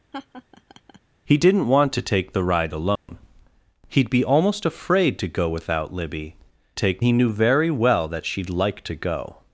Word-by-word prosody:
He 145 - +5
didn't 185 +5 +4
want 140 +2 +4
to 125 - -2
take 95 -2 -2
the 95 -3 0
ride 85 -3 0
alone. 90 +6 -4 0.7
He'd 135 -3 +1
be 125 0 +3
almost 200 +9 +2
afraid 180 +2 +1
to 95 - -4
go 85 0 -2
without 80 -1 -4
Libby, 80 -2 -8 0.4
take 95 +3 -1
he 120 - +4
knew 120 -1 +3
very 130 +10 +3
well 120 - +2
that 80 -1 -8
she'd 95 -2 -4
like 95 +3 -2
to - - -8
go. - - -6
100 Hz, 165 wpm, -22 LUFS, 85-135 Hz, 0.7 s, He